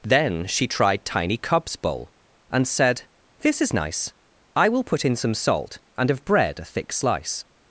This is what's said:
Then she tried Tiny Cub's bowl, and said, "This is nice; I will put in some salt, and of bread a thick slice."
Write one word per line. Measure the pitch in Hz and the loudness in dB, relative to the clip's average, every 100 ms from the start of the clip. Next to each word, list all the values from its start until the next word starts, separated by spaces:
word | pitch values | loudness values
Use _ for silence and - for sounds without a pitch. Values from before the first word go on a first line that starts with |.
Then | 107 131 147 82 90 | 4 4 4 -2 -2
she | - 127 | -2 -2
tried | - 101 101 | 2 2 2
Tiny | - 101 87 113 | -2 -2 0 -2
Cub's | - 170 - | 0 0 0
bowl, | - 82 65 58 _ _ _ _ | -4 -4 -4 -10 _ _ _ _
and | 127 127 | 0 0
said, | - 131 123 - _ _ _ | 2 2 2 -8 _ _ _
"This | 302 294 | 0 2
is | 294 | 0
nice; | 101 78 - - _ _ _ _ | 0 -2 -6 -8 _ _ _ _
I | - 196 | 2 2
will | 247 | 2
put | 247 151 | 0 0
in | 139 | 0
some | 120 120 | 0 -2
salt, | 107 - 87 - - _ | 0 0 0 -4 -16 _
and | - 127 | -2 0
of | 135 | 0
bread | - 202 90 71 | 2 2 2 -2
a | |
thick | 82 - - | -8 -8 -6
slice." | - 131 82 - - - _ _ | -2 0 -2 -4 -10 -12 _ _